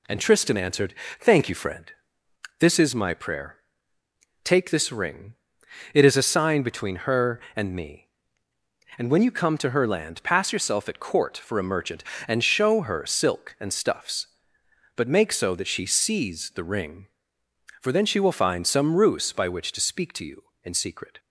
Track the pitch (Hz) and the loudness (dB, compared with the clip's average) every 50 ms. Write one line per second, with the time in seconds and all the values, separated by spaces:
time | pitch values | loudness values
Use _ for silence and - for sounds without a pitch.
0 | _ - 104 101 - - 214 202 - - 117 101 90 92 - - 104 92 - - | _ -6 -6 -2 4 4 4 4 4 0 0 0 0 -2 -2 -4 -4 -4 -6 -12
1 | - - - - - 240 214 156 - - 87 - - 78 73 - - - - _ | -16 -16 -16 2 4 6 6 6 6 2 -6 -4 -4 -6 -6 -8 -16 -20 -20 _
2 | _ _ _ _ _ _ _ _ - - _ _ 160 170 - - 160 139 123 117 | _ _ _ _ _ _ _ _ -20 -20 _ _ 4 4 6 6 4 4 4 -2
3 | 101 90 82 - - - 82 71 69 71 - _ _ _ _ _ _ _ _ _ | -2 -2 -2 -4 -6 -6 -6 -6 -8 -12 -16 _ _ _ _ _ _ _ _ _
4 | _ _ _ _ _ _ _ _ _ - 180 185 180 - - 151 - - 127 110 | _ _ _ _ _ _ _ _ _ 2 2 2 2 0 -2 -2 -2 -4 -4 -6
5 | 92 78 67 - 90 104 117 _ _ _ _ _ _ _ - - - - - 147 | -6 -6 -6 -12 -18 -20 -20 _ _ _ _ _ _ _ -20 -20 -20 2 6 8
6 | 139 139 - 139 127 - - 170 156 160 156 147 127 117 - - 113 98 92 87 | 8 8 8 6 0 2 2 2 2 2 2 0 0 -2 -4 -4 -6 -6 -6 -4
7 | - - 131 127 123 123 117 113 - - - 110 104 95 90 92 80 73 71 - | -4 -2 0 0 0 -2 -4 -6 -12 -12 -6 -6 -6 -4 -4 -8 -8 -10 -14 -20
8 | _ _ _ _ _ _ _ _ _ _ _ _ _ _ _ _ _ - - - | _ _ _ _ _ _ _ _ _ _ _ _ _ _ _ _ _ -20 -10 -8
9 | 123 120 143 175 233 254 226 - 185 160 156 151 - 131 120 143 127 110 98 82 | -2 2 4 4 4 2 0 0 0 0 0 0 -2 -2 0 0 0 0 -2 -4
10 | 78 80 85 - _ - 175 185 190 - - 196 - - 107 104 - - - - | -6 -10 -14 -10 _ 0 0 0 0 -2 -4 -4 -2 -2 -2 -2 -2 -6 -10 -10
11 | - - - 180 - - - - - - 117 104 92 92 95 90 - - 85 80 | -8 -2 0 0 0 0 -6 -14 -10 -4 -4 -2 -2 0 -2 -2 -4 -6 -10 -10
12 | - - - - - - 113 117 113 - - - 208 214 220 220 165 120 87 76 | -12 -14 -14 -12 -4 -2 0 0 2 2 2 2 2 2 2 2 0 -2 -4 -4
13 | - - - - - 139 92 - _ - - _ 101 101 - - - 123 - - | -4 -4 -2 0 0 0 0 -2 _ -20 -14 _ -8 -6 -6 -2 -2 -2 -4 -4
14 | - - - - - _ _ _ _ _ _ _ _ _ _ _ _ _ _ - | -6 -8 -8 -8 -8 _ _ _ _ _ _ _ _ _ _ _ _ _ _ -4
15 | 117 120 151 196 214 208 - - 117 95 92 87 - - - - 90 - - - | -2 2 4 4 4 2 0 0 0 0 0 -2 -4 -6 -4 -6 -4 -2 0 0
16 | - - 220 202 127 95 85 80 - - _ - 85 82 101 101 85 73 78 90 | 0 0 0 -2 -2 -4 -6 -8 -10 -10 _ -8 -6 -4 -4 -4 -4 -6 -12 -18
17 | 98 _ _ _ _ _ _ _ _ _ _ _ _ - - - - 131 131 180 | -20 _ _ _ _ _ _ _ _ _ _ _ _ -20 -20 -6 -4 0 0 2
18 | 214 - - 202 196 185 - - 98 92 90 87 87 - - 139 143 151 165 185 | 0 2 0 2 2 2 2 2 0 0 0 0 -2 0 2 2 2 4 4 4
19 | 220 185 98 76 - - - - 95 90 90 87 - - - - - - - - | 4 4 4 0 -6 -6 -2 -2 -2 -2 -2 -4 -8 -8 -6 -4 -4 -4 -2 -4
20 | 180 - - - 82 71 69 - _ _ _ _ _ 90 87 - - 101 - - | -8 -6 -8 -10 -10 -10 -12 -16 _ _ _ _ _ -6 -4 -4 -4 -4 -8 -10
21 | - - _ - _ _ | -16 -16 _ -20 _ _